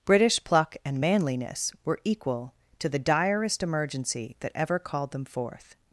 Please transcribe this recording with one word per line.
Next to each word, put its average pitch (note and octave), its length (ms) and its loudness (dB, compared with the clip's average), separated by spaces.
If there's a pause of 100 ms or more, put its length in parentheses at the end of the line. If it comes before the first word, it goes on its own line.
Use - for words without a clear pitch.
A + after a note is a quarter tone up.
British G3+ 400 4
pluck D#3+ 400 2
and C#3 200 -2
manliness D3 720 0 (120)
were D#3+ 200 -2
equal B2+ 500 -4 (240)
to D#3+ 100 -2
the C#3 120 -2
direst F#3+ 640 0
emergency C3+ 760 -4
that - 160 -6
ever E3 240 -2
called C#3+ 320 -6
them C#3 140 -6
forth. - 500 -10 (180)